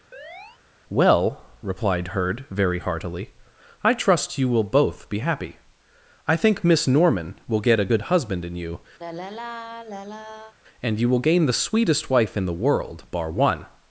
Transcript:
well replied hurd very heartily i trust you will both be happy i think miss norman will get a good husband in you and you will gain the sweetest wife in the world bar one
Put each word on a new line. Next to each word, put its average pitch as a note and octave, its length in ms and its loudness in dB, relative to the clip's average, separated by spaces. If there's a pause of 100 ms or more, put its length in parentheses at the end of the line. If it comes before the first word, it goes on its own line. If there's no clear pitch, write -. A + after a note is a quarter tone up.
(880)
well G#2+ 540 2 (180)
replied F#2 460 -2
hurd F#2 400 -2
very F#2 300 0
heartily F2 540 -6 (500)
i A3 120 4
trust - 440 0
you C3 100 2
will A#2+ 140 4
both A#2+ 480 0
be G2+ 80 -4
happy B2 380 -4 (720)
i D#3+ 80 4
think A3 280 2
miss E3+ 220 4
norman B2+ 640 2
will G#2+ 120 0
get A2 200 4
a G2 120 2
good G#2+ 220 2
husband G2+ 320 0
in F2 140 -6
you E2+ 240 -6 (2000)
and A2 180 -2
you A#2+ 80 2
will B2 120 2
gain E3 260 2
the B2 80 0
sweetest G#3+ 560 0
wife B2 260 2
in G2 80 0
the F2 160 -2
world G2 500 -2
bar E2 220 -4
one G2 360 0 (240)